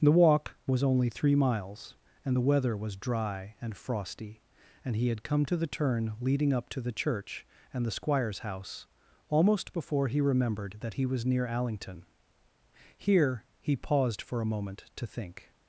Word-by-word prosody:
The 145 - +9
walk 155 -2 +6
was 130 0 +1
only 130 -3 +4
three 145 +5 +3
miles 110 -7 0 0.3
and 130 -2 +1
the 125 +1 +2
weather 130 -6 +3
was 105 -1 -5
dry 105 -2 -3
and 110 -3 -6
frosty, 110 -1 -6 0.4
and 120 -4 -2
he 120 +2 +2
had 115 -2 -2
come 145 -1 +2
to 175 - 0
the 165 0 -1
turn 115 -7 0
leading 140 +2 +2
up 120 -1 -2
to 130 - -5
the 125 +1 -3
church 105 -1 -3 0.3
and 125 -2 -1
the 115 - -2
squire's 125 -8 0
house 95 -4 -8 0.4
almost 185 +6 +3
before 145 -5 0
he 145 +5 +1
remembered 115 -7 +1
that 115 0 -6
he 135 -2 0
was 125 -2 -2
near 125 -1 +2
Allington. 110 -7 -4 0.9
Here 145 - +3 0.2
he 145 - +1
paused 130 -5 +1
for 120 - -4
a 110 -1 -1
moment 100 -2 -5
to 120 - -5
think. 105 -6 -10
125 Hz, 175 wpm, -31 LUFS, 110-140 Hz, 0.9 s, The